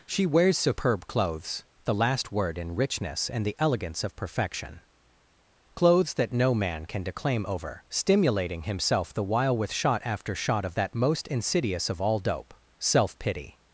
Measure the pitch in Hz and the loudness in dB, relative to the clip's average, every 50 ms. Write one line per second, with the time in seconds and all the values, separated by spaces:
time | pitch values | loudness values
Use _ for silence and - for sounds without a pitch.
0 | _ - - - 196 170 143 165 175 190 175 - - 139 117 - - 131 110 90 | _ -4 0 0 2 4 4 6 6 6 4 4 2 0 0 2 2 2 2 2
1 | - - - 120 98 87 80 80 - - - - - _ _ _ _ - 110 101 | -2 -2 0 0 0 0 -2 -4 -6 -8 -10 -10 -12 _ _ _ _ -2 0 2
2 | 113 123 135 131 - - 101 104 98 87 80 87 85 85 85 95 131 - - - | 2 2 0 -2 -4 -2 -2 0 0 0 -2 -4 -6 -4 -2 -2 -2 -2 -2 -6
3 | 104 78 69 - - - 123 120 104 107 - - 156 156 131 101 92 82 82 - | -6 -6 -4 -6 -6 -4 -2 -2 -2 -2 0 0 0 0 0 0 -2 -6 -6 -6
4 | - 98 _ - 98 90 - - 107 90 - - - - 80 87 - _ _ _ | -6 -6 _ -8 -10 -4 -2 -2 -2 -2 -4 -10 -10 -10 -14 -18 -20 _ _ _
5 | _ _ _ _ _ _ _ _ _ _ _ _ _ _ _ - 175 170 175 180 | _ _ _ _ _ _ _ _ _ _ _ _ _ _ _ 4 6 6 6 6
6 | 185 - - - 123 107 123 120 123 131 123 110 101 90 82 78 80 - - 98 | 4 2 0 -2 -2 0 2 2 4 4 4 2 2 0 -2 -4 -8 -6 -6 -4
7 | 90 92 87 - - 143 127 110 98 - 98 85 - - - - - _ - - | -4 -4 -6 -2 -2 0 0 0 -2 -2 -4 -4 -4 -8 -10 -12 -16 _ -6 -2
8 | - - 196 208 190 135 107 98 92 85 85 82 80 107 101 90 - - 131 101 | 2 4 4 6 6 4 4 2 0 -2 -4 -4 -4 -4 -4 -2 0 0 2 0
9 | 85 - - - 101 95 107 120 131 135 127 113 107 - - - - 151 123 107 | 0 -2 -4 -4 -2 0 0 2 2 2 0 0 -2 -2 -4 0 0 2 0 0
10 | - 123 107 98 - - 95 - - - 117 107 95 90 82 110 98 - - 117 | 0 -4 -4 -4 -4 -6 -6 -4 0 0 0 0 0 -2 -2 -2 -2 -2 0 0
11 | 120 143 160 - - - 147 120 107 - - 175 143 104 92 85 - - - 80 | 2 2 2 0 -4 -4 -4 -4 -2 0 0 0 0 0 -2 -2 -2 -4 -2 0
12 | 95 107 110 107 92 - 87 67 - _ - _ _ _ _ _ - - - 135 | 0 0 0 2 0 -2 -2 -2 -6 _ -20 _ _ _ _ _ -4 2 2 2
13 | 107 - - _ - 113 90 78 69 - - _ _ _ | 2 2 -2 _ -4 -4 -4 -4 -8 -12 -18 _ _ _